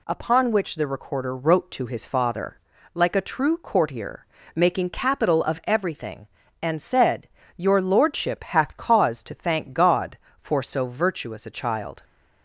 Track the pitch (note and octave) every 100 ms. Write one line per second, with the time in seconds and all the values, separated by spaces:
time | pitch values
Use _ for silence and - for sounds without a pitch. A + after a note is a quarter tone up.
0 | - F3 - B3 B3+ G#3+ F#3 D#3+ D3 C3+
1 | - C#3 B2+ C3 C#3 F#3 - - A#2+ A#2+
2 | - C3 A#2+ A2+ E2+ - _ _ - F3
3 | F3 G3+ - - C#4 E4 - F#3+ D#3 B2+
4 | G2 - _ _ - - F3 F#3 F3+ -
5 | B3+ C#4 G3+ D#3+ - D#3+ - G#3+ F#3+ D3+
6 | G#2 F2 G#2+ _ _ _ E3 D#3+ - B3+
7 | G3 A#2 - _ - - F#3 G3 F#3 G3
8 | D4+ - C#3 A2+ - E3+ D3+ - - A3+
9 | C#3 A#2+ - - F3 D#3+ - B2+ F3+ B2+
10 | F#2 - _ _ - C#3+ B2+ C#3 B2+ B2+
11 | F3+ - A#2+ A2 G#2+ - B2 A2 D#2 -
12 | _ _ _ _